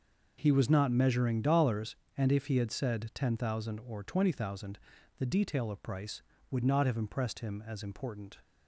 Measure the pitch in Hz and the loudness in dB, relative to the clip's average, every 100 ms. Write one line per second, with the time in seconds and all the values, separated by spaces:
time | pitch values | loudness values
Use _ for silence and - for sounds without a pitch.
0 | _ _ _ - 151 139 123 151 139 120 | _ _ _ 0 4 4 6 6 6 4
1 | 131 123 120 113 123 170 143 104 - - | 4 4 2 2 4 4 4 2 -4 -12
2 | _ - 131 139 - 131 117 - 131 113 | _ 0 2 2 2 0 0 -2 -2 -2
3 | 117 - 131 113 113 110 110 107 120 107 | -6 -2 -2 0 -2 -2 -4 -8 -8 -10
4 | 98 185 196 - 101 98 98 104 - - | -4 0 0 0 -4 -4 -8 -10 -16 -20
5 | _ _ 127 185 208 139 113 101 - 95 | _ _ -2 0 0 -2 -4 -6 -8 -8
6 | 107 - _ _ _ 131 123 139 131 117 | -8 -12 _ _ _ 0 2 2 2 0
7 | 110 - 120 - 110 101 110 104 101 - | -4 -2 -4 -4 -6 -8 -8 -8 -8 -8
8 | 127 104 98 - _ _ | -10 -10 -14 -18 _ _